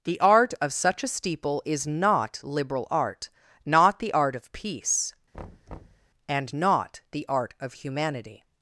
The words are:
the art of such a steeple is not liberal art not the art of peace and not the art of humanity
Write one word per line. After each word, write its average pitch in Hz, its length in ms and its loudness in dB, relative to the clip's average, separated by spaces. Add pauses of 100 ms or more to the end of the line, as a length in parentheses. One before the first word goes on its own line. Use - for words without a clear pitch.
the 170 160 -4
art 220 400 6
of 143 140 0
such - 300 0
a 269 40 -4
steeple 151 560 -4
is 143 220 -4
not 156 580 0
liberal 139 460 -4
art 123 400 -2 (360)
not 165 340 6
the 226 140 -4
art 139 220 2
of - 160 -14
peace - 640 -4 (1120)
and 139 280 -2
not 156 480 0 (120)
the 143 160 -6
art 131 320 -2
of 131 140 -10
humanity 135 680 -6 (180)